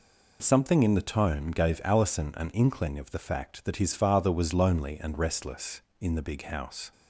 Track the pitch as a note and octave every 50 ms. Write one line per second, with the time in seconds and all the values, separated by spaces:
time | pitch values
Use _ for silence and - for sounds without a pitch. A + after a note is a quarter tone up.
0 | _ _ _ _ _ _ _ _ - - C3 C3 C3+ - F3 D#3+ A#2+ G#2+ G#2 F#2+
1 | - - - G#2+ G#2 F2+ D2+ D2 C#2+ D#2+ E2 - E2 E2 D#2+ - - F#2 G#2 A2
2 | G#2+ - - - D#2 D2 - - E2+ E2 - G#2 A#2+ C3+ - - F2+ D2+ C#2+ C#2+
3 | C#2 - - - - - - C2+ - _ - - _ G2 F2+ - G2 E2 - -
4 | G#2+ G2 G2+ G2 F#2+ G2 E2+ E2 E2+ D#2 D#2 F2 F#2 F#2 F2+ D#2+ C#2+ C#2 D2+ D2
5 | - D#2 D2+ C#2 E2 D#2+ - - - C#2 B1 - - - - - _ _ _ _
6 | G#2+ F2 E2 D#2+ C#2+ D#2 D2+ C2+ - - - D2+ B1+ - - - - - _ _
7 | _